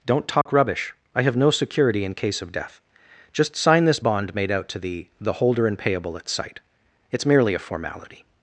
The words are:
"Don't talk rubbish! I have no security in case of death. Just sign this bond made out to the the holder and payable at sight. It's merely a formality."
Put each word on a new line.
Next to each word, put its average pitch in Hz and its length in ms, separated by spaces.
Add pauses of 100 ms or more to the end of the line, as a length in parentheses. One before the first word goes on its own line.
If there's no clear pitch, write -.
"Don't 139 200
talk - 240
rubbish! 131 440 (180)
I 123 80
have 127 140
no 139 160
security 123 520
in 95 120
case - 260
of 90 100
death. 87 300 (500)
Just - 240
sign 165 300
this 156 140
bond 101 360
made 98 180
out 95 180
to 101 100
the 90 300 (100)
the 107 140
holder 120 340
and 104 100
payable 87 400
at - 120
sight. - 320 (500)
It's - 140
merely 135 280
a 85 60
formality." - 640 (180)